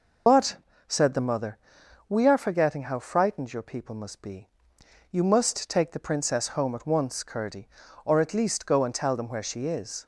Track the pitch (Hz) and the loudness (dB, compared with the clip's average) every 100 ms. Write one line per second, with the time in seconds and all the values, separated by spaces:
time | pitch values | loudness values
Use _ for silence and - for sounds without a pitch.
0 | _ _ 233 269 - - _ _ _ - | _ _ 6 6 4 -10 _ _ _ 2
1 | 143 131 123 117 110 - _ _ - - | 2 2 -2 -2 -4 -10 _ _ -20 -20
2 | _ 214 254 277 - 170 156 147 131 127 | _ 2 4 4 2 2 2 0 -6 -6
3 | - 175 196 - 123 120 - 123 - 110 | -2 0 0 -2 -8 -8 -8 -12 -10 -10
4 | 104 - 104 95 - _ _ _ _ _ | -10 -12 -12 -12 -16 _ _ _ _ _
5 | _ 180 185 220 240 - - 180 160 - | _ 0 4 4 2 -4 -2 0 0 -4
6 | - 147 - 123 - - 135 120 151 160 | -4 -4 0 -2 -2 -2 -2 -4 0 0
7 | 131 - - 120 107 98 - - - - | 0 -6 -8 -6 -6 -8 -18 -20 -20 -12
8 | - 156 160 208 226 - - 143 123 - | 2 2 2 0 -2 -2 0 2 2 0
9 | 143 123 117 113 101 117 143 156 95 - | -2 -2 -4 -6 -6 -6 -4 -4 -6 -12